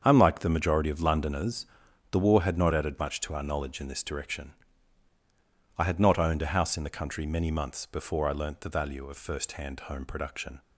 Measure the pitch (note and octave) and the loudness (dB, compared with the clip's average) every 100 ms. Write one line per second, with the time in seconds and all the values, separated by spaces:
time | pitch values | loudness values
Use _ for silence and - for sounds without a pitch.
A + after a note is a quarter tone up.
0 | C3+ C#3+ F2 - E2+ D#2+ - D#2 D#2 D2 | 8 8 8 6 0 2 4 2 2 2
1 | D#2+ D#2 D2 C#2+ G#2 A#2 - - _ _ | 2 2 0 -2 -4 -6 -14 -20 _ _
2 | _ F#2+ G2+ G#2 F2+ E2+ F2 D#2+ D2+ C#2+ | _ 2 6 6 4 2 2 2 0 -4
3 | D2 - - D2+ C#2+ D2 C2+ - C#2+ C2+ | -6 -6 -6 -6 -4 -4 -4 -8 -10 -8
4 | - D2 C#2 - C#2+ - _ _ _ _ | -8 -8 -8 -10 -10 -20 _ _ _ _
5 | _ _ _ _ _ _ _ - F2 E2+ | _ _ _ _ _ _ _ -2 -2 4
6 | G2+ F#2 E2 D#2 D#2 F2+ D#2+ - C#2+ - | 4 6 2 0 0 0 -2 -2 -6 -6
7 | C#2+ - D2+ E2 E2 D#2 C#2 - - E2 | -8 -6 -4 -2 0 -2 -4 -8 -10 -10
8 | - D#2+ D2 C#2+ D2+ D2 - D#2+ D2 C#2 | -4 -2 0 -2 -4 -6 -6 -4 -4 -8
9 | C#2 C#2+ - C#2+ - - C#2 C2+ - C#2 | -12 -12 -8 -6 -6 -8 -10 -10 -10 -10
10 | C2 C#2+ C#2+ - - C2 _ | -8 -8 -8 -8 -12 -14 _